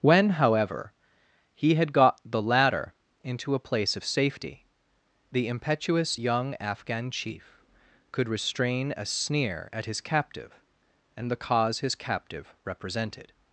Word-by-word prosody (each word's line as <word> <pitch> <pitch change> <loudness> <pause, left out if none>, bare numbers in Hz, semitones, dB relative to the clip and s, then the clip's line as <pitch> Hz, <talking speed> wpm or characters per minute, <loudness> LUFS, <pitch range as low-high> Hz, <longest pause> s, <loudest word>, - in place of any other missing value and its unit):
When, 180 +8 +8
however, 110 - +2 0.6
he 155 +2 +4
had 160 -2 +1
got 130 -2 +7
the 110 -1 -2
latter 125 +4 +3 0.3
into 125 +2 -4
a 135 - +1
place 105 -5 0
of - - -9
safety, 140 0 -1 0.7
the 125 -2 0
impetuous 155 +4 0
young 125 +3 -1
Afghan 115 +4 -5
chief 110 -3 -8 0.5
could 125 -3 -1
restrain 125 +5 -1
a 105 - -8
sneer 130 - -1
at 110 -1 -6
his 110 -1 -4
captive 150 -2 -3 0.6
and 120 +2 -6
the 125 - 0
cause 115 -2 +1
his 135 -2 -1
captive - - -7
represented. 110 +3 -7
125 Hz, 135 wpm, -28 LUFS, 115-140 Hz, 0.7 s, When